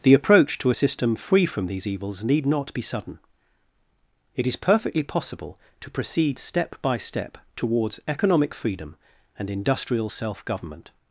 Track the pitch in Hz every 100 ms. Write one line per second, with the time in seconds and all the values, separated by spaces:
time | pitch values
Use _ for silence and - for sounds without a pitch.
0 | 135 135 - 202 147 - 127 117 139 -
1 | 120 110 - 190 180 - 90 95 101 98
2 | 98 95 110 151 139 147 135 - - 110
3 | - - _ _ _ _ _ _ _ _
4 | _ _ _ - 123 - - 220 - 160
5 | 143 175 - - 80 - _ _ - -
6 | - - 156 127 - 175 - - 139 120
7 | - 113 - - _ - 117 117 110 -
8 | - 143 196 165 147 - 113 92 76 -
9 | _ _ _ - 101 98 98 131 - 117
10 | 110 - 113 101 - 95 80 76 - _
11 | _